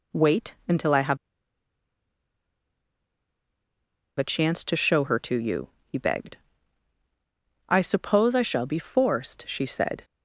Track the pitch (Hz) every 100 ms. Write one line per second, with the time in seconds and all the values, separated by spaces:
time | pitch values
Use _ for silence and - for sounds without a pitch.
0 | _ 165 156 185 - - - 175 156 143
1 | 139 143 _ _ _ _ _ _ _ _
2 | _ _ _ _ _ _ _ _ _ _
3 | _ _ _ _ _ _ _ _ _ _
4 | _ - 139 - 160 170 - 160 - 156
5 | 139 113 - 123 113 82 - _ _ 127
6 | - - - - _ _ _ _ _ _
7 | _ _ _ _ _ _ _ 190 180 190
8 | - 208 233 254 233 127 127 160 - -
9 | 262 127 - - - - 135 - - -
10 | - _